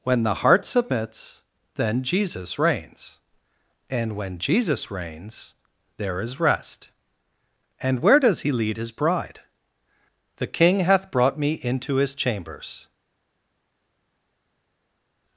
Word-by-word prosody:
When 125 -2 +1
the 110 -3 -1
heart 195 - +6
submits, 115 - -2 0.3
then 115 +3 0
JESUS 130 - -2
reigns. - - -2 0.7
And 115 -4 -3
when 95 -3 -7
JESUS 155 - 0
reigns, 90 +1 -10 0.4
there 95 -3 -4
is 120 +5 -6
rest. - - -1 0.9
And 130 -1 0
where 290 - +7
does 235 - +3
He 145 - -1
lead 110 -3 -1
His 115 0 -6
bride? 160 +8 -2 1.0
The - - -3
King 180 +4 +4
hath 190 +1 +3
brought 130 +2 +2
me 150 +1 0
into 130 +2 -2
His 140 +1 +1
chambers. 120 - -5
125 Hz, 115 wpm, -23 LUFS, 110-155 Hz, 1.0 s, where